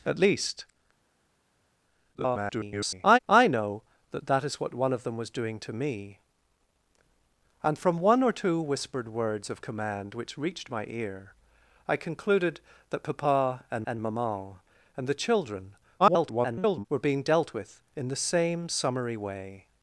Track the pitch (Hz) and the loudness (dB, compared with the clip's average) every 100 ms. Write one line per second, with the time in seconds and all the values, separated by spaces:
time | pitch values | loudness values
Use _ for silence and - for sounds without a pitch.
0 | - 139 196 151 - - - _ _ _ | -2 4 4 4 -2 -6 -18 _ _ _
1 | _ _ _ _ _ _ _ _ _ _ | _ _ _ _ _ _ _ _ _ _
2 | _ - 127 107 101 113 104 101 101 92 | _ -2 0 0 -2 -4 -4 -4 -4 0
3 | 190 240 - 214 247 120 104 104 _ _ | 6 6 8 6 8 4 0 -4 _ _
4 | _ - 143 135 143 - 135 123 131 127 | _ -8 0 0 0 -4 -6 0 0 0
5 | 123 117 113 - 113 110 - 113 147 107 | -2 -6 -6 -4 -4 -6 -8 -6 -4 -6
6 | 101 98 _ _ _ _ _ _ _ _ | -10 -18 _ _ _ _ _ _ _ _
7 | _ _ _ _ _ _ 156 151 185 170 | _ _ _ _ _ _ -2 2 0 4
8 | 190 247 262 - 190 165 151 135 - 135 | 4 6 4 2 0 0 0 -2 -2 -6
9 | 113 110 113 107 104 110 - 110 107 101 | -4 -2 0 -2 -6 -10 -8 -4 -4 -4
10 | 101 113 117 - 139 185 - 113 104 117 | -6 -8 -10 -6 -6 -6 -8 -6 -6 -6
11 | 107 95 98 _ _ _ _ _ - 151 | -6 -8 -14 _ _ _ _ _ -4 -2
12 | 175 151 214 202 175 151 _ - _ 143 | -2 -6 0 2 2 -4 _ -20 _ -6
13 | - 143 147 139 131 127 - 120 110 117 | -6 -2 2 4 2 -2 -6 -6 -4 -4
14 | 110 110 117 101 98 95 _ _ _ - | -4 -2 -2 -4 -10 -18 _ _ _ -8
15 | 131 139 - 226 117 98 95 - _ _ | -4 -2 2 0 0 -8 -10 -20 _ _
16 | 196 175 156 113 120 117 208 175 101 139 | 6 6 2 0 0 2 0 0 -2 0
17 | 147 139 135 165 147 110 98 - _ - | 2 2 4 2 2 -6 -10 -18 _ -8
18 | 123 135 - 175 170 170 165 - 139 127 | -4 -4 0 2 0 -2 -4 -2 0 -2
19 | 120 113 101 98 98 98 _ _ | -4 -4 -6 -8 -10 -16 _ _